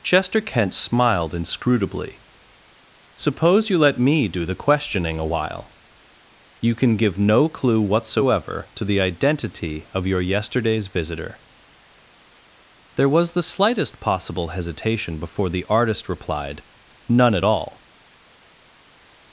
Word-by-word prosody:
Chester 185 +4 +3
Kent 115 - -1
smiled 115 -10 +1
inscrutably. 95 +6 -2 0.9
"Suppose 200 +7 +3
you 185 - +3
let 145 -5 +4
me 140 0 +3
do 85 -2 -5
the 95 - -3
questioning 100 - 0
a 80 - -3
while. 80 +1 -5 0.9
You 115 0 +1
can 115 -1 +2
give 100 -4 0
no 105 +9 +5
clue 120 -8 +1
whatsoever 110 +4 0
to - - -4
the 100 0 +1
identity 90 - -1
of 95 -1 -3
your 95 -1 0
yesterday's 105 +3 -1
visitor?" 85 -3 -6 1.6
There 140 - +3
was 170 +3 +3
the 175 0 0
slightest 205 +7 +1
possible 90 -2 -3
hesitation 85 +1 -4
before 95 +4 -4
the 90 +1 -4
artist 110 -1 +1
replied, 75 +1 -6 0.4
"None 120 -2 +5
at 95 +1 0
all." 110 +1 -1
110 Hz, 120 wpm, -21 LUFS, 90-135 Hz, 1.6 s, no